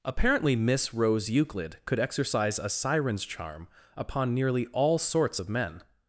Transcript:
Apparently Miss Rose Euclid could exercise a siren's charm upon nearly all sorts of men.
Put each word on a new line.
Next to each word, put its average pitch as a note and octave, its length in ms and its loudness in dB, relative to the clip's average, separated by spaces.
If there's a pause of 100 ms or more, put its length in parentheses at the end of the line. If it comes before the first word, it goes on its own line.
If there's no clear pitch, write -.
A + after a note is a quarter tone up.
Apparently D#3 520 4
Miss A#2+ 400 0
Rose A2 340 2
Euclid A2 560 -2
could B2 140 0
exercise A2+ 580 0
a G2+ 120 -6
siren's C3+ 540 -2
charm D#2+ 440 -10 (280)
upon C3 380 -2
nearly B2+ 340 0
all D3+ 300 2
sorts D#3 420 0
of F#2 120 -6
men. G2+ 340 -4 (240)